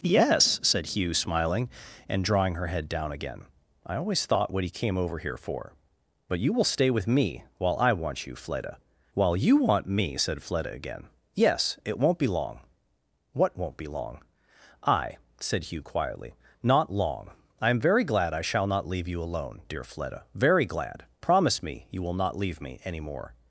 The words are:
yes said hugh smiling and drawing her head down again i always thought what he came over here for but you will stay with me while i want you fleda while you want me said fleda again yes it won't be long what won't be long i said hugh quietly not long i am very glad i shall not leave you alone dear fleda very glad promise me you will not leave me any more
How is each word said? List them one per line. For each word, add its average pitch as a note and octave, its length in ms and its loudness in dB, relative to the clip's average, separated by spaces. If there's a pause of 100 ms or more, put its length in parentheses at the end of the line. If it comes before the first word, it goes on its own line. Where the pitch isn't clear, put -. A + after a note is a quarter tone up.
yes G#3 600 4
said - 240 0
hugh F2 260 0
smiling E2+ 560 0 (400)
and G2 160 0
drawing F#2+ 300 2
her E2+ 120 -4
head D#2+ 220 -4
down D#2 220 -2
again C2+ 340 -8 (400)
i F2+ 100 -4
always F3 300 -2
thought G#2 260 2
what F#2+ 120 0
he F2+ 60 -2
came G2 280 0
over E2+ 220 0
here C#2+ 180 -4
for - 360 -8 (540)
but F2+ 120 -2
you C3+ 140 2
will A#3+ 100 2
stay C3 260 2
with A2 180 0
me A2 360 2 (160)
while F2+ 200 2
i B2 140 4
want D#2+ 320 -4
you B1 100 -10
fleda - 420 -6 (360)
while F#2 220 4
you E3+ 220 4
want E3 300 4
me F#2 300 0
said C#2+ 240 -2
fleda D#2+ 300 -4
again A#1+ 380 -10 (260)
yes - 500 2
it G#2+ 140 -4
won't D#3+ 180 4
be C#3 100 0
long C#2+ 340 -2 (720)
what E3+ 220 2
won't D#2+ 220 -6
be D#2 80 -8
long C#2 380 -8 (600)
i E2+ 340 0 (220)
said F2+ 260 -4
hugh D#2 180 -8
quietly A#1 500 -4 (300)
not C3+ 280 4
long D2+ 380 -2 (320)
i A2 80 4
am A#2+ 100 2
very F#3+ 260 2
glad F2+ 280 2
i D#2+ 80 -2
shall G2 240 0
not G2 220 0
leave F2 200 -2
you F2 140 -4
alone D#2 480 -6
dear C#2+ 140 -6
fleda - 400 -8 (100)
very C#3 320 4
glad C#2+ 400 -6 (140)
promise F3 420 4
me D2+ 300 -8
you F#2 100 -4
will F2 140 -2
not F#2 220 0
leave F#2 220 -2
me C2 240 -10
any E2+ 180 -6
more C#2+ 340 -8 (140)